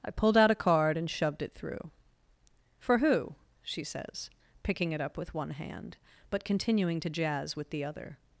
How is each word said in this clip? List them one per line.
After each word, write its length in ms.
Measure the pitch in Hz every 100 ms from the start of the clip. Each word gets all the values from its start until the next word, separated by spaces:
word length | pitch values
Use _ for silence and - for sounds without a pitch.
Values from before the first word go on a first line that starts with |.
I 60 | -
pulled 280 | - 214 220
out 140 | 220
a 40 |
card 420 | 214 180 160 156 156
and 120 | 165
shoved 320 | - 151 151
it 120 | 143
through. 380 | - - - 156 _ _ _ _ _ _ _ _ _
"For 200 | - 240
who?" 360 | 302 190 - - _ _
she 220 | - -
says, 460 | - - - - - _ _ _
picking 280 | - 185 170
it 80 | 156
up 140 | 143
with 200 | - 170
one 160 | 160 147
hand, 440 | 143 - 87 - - _ - _
but 120 | 202
continuing 560 | - 196 - 220 175 165
to 80 | 165
jazz 460 | 160 160 143 147
with 140 | - 147
the 140 | 151
other. 340 | 143 151 - 139 _ _